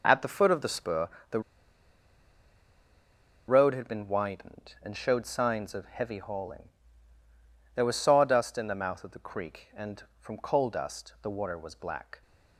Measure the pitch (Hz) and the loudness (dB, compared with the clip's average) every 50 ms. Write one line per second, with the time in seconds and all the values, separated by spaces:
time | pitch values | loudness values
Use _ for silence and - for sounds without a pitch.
0 | - - 135 139 - 131 - - 202 190 180 151 131 110 - - _ 87 82 80 | 8 6 6 6 4 -8 2 4 4 4 4 2 0 -4 -4 -4 _ -2 0 0
1 | 82 - - - - _ - 113 110 _ _ _ _ _ _ _ _ _ _ _ | -2 -2 -6 -20 -12 _ -6 -6 -6 _ _ _ _ _ _ _ _ _ _ _
2 | _ _ _ _ _ _ _ _ _ _ _ _ _ _ _ _ _ _ _ _ | _ _ _ _ _ _ _ _ _ _ _ _ _ _ _ _ _ _ _ _
3 | _ _ _ _ _ _ _ _ _ - 127 135 143 143 131 131 120 - 113 107 | _ _ _ _ _ _ _ _ _ 6 6 8 8 6 2 0 -6 -6 -6 -6
4 | 104 98 101 101 104 101 95 90 - - - - _ - - - - 101 101 - | -4 -2 0 0 0 -2 -6 -10 -14 -18 -20 -20 _ -20 -20 -14 -12 -12 -10 -4
5 | - - 127 120 110 - - - 123 120 113 107 104 95 - 101 90 - - - | 0 0 0 0 0 -6 -2 0 0 0 0 -2 -6 -8 -10 -12 -12 -12 -6 -6
6 | 123 113 107 98 - - 104 98 95 90 78 - - - _ _ _ - _ - | -6 -6 -6 -10 -10 -10 -10 -10 -10 -10 -14 -16 -18 -20 _ _ _ -20 _ -20
7 | _ - - _ _ _ - _ _ - - _ _ _ _ 123 123 120 117 - | _ -20 -20 _ _ _ -20 _ _ -20 -20 _ _ _ _ -2 -2 0 -2 0
8 | - 156 143 143 143 131 131 120 117 - - 123 113 107 101 98 95 92 90 - | 4 6 6 6 6 6 4 2 2 0 -8 -8 -4 -4 -4 -4 -4 -4 -4 -6
9 | - 92 - - _ - - 107 90 80 - - - _ - 101 107 104 101 - | -12 -16 -16 -16 _ -10 -8 -8 -8 -8 -12 -18 -20 _ -14 -10 -10 -10 -10 -12
10 | - _ _ _ - - 110 - - - - 143 135 120 95 82 69 73 - - | -16 _ _ _ -14 -14 -12 -10 -4 0 0 0 0 0 -4 -6 -6 -6 -10 -12
11 | - - - - - 110 101 101 104 92 87 82 80 82 - _ 92 87 78 64 | -16 -18 -20 -10 -8 -8 -6 -4 -4 -6 -6 -8 -10 -14 -14 _ -8 -8 -8 -8
12 | - _ - - _ _ _ _ _ _ _ | -10 _ -20 -20 _ _ _ _ _ _ _